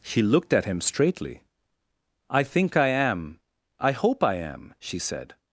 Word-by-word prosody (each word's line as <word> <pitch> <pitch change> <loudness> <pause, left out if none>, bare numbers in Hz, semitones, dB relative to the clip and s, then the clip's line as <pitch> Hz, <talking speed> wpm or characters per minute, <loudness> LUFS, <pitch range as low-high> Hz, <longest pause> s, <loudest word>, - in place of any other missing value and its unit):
She 115 - 0
looked 160 - +2
at - - +4
him 95 -4 -4
straightly. 155 - -1 0.9
"I 135 +1 +3
think 175 +5 0
I 140 -3 +6
am, 95 - -1 0.4
I 135 - +3
hope 215 - -1
I 95 - +3
am," 80 -6 -11
she - - -8
said. - - -7
135 Hz, 165 wpm, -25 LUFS, -, 0.9 s, I